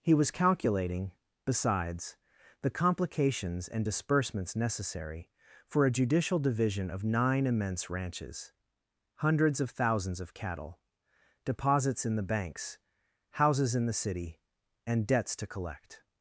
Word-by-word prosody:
He 165 - +5
was 150 -2 +5
calculating, 95 - +1 0.3
besides, 95 -10 0 0.5
the - - +1
complications 135 - 0
and 110 -1 -3
disbursements 110 -3 0
necessary 90 -8 -4 0.4
for 145 -2 +3
a 135 - +5
judicial 155 +9 +3
division 110 - 0
of 95 +2 -7
nine 125 +5 +3
immense 100 -8 -1
ranches, 90 0 -7 0.6
hundreds 155 -2 +3
of 135 -4 -1
thousands 100 -7 0
of 85 - -11
cattle, 85 -6 -8 0.7
deposits 135 -1 +2
in 110 -1 0
the 105 - -1
banks, 95 -6 -4 0.5
houses 140 -4 +3
in 120 -2 +2
the 115 - -1
city, 85 -6 -3 0.5
and 115 -2 0
debts 125 -4 +2
to 105 - -7
collect. 85 -7 -10
110 Hz, 125 wpm, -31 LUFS, 95-135 Hz, 0.7 s, He